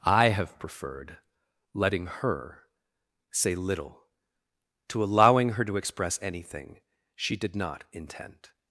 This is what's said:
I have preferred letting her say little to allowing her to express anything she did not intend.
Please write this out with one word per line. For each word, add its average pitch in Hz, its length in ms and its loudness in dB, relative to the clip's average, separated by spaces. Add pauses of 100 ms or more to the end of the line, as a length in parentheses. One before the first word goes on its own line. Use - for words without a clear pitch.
I 110 260 6
have 95 280 -2
preferred - 600 -12 (560)
letting 95 320 0
her 80 560 -6 (680)
say - 240 0
little 90 480 -4 (880)
to 110 160 -2
allowing 113 460 6
her 110 160 -2
to 101 120 -4
express 92 460 -4
anything 85 560 -10 (360)
she - 200 -4
did 95 200 -6
not 87 280 -6 (100)
intend. - 560 -16 (200)